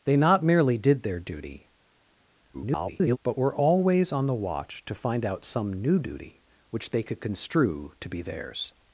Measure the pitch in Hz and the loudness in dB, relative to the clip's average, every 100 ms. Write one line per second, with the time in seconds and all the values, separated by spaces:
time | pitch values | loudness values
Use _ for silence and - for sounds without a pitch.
0 | - 139 156 190 160 170 139 120 131 135 | 4 4 6 6 6 4 4 4 4 2
1 | 110 87 85 78 73 69 _ _ _ _ | 0 -6 -6 -10 -10 -14 _ _ _ _
2 | _ _ _ _ _ 67 104 151 87 - | _ _ _ _ _ -10 -4 -4 -4 0
3 | 160 127 127 123 131 - 143 180 185 185 | 2 2 0 0 0 2 4 4 4 2
4 | 180 143 139 123 95 76 73 - - 104 | 2 0 0 -2 -2 -4 -8 -14 -10 -6
5 | 123 117 110 95 - 120 104 95 117 185 | -2 -2 -2 -4 -4 -2 -4 -2 0 0
6 | 123 71 - _ _ _ _ 113 - 117 | 0 -10 -12 _ _ _ _ -8 -4 -4
7 | 107 107 107 95 - 170 117 73 73 _ | -4 -6 -4 -4 0 2 2 0 -10 _
8 | - 85 82 80 65 - - _ _ | -8 -8 -6 -8 -8 -6 -8 _ _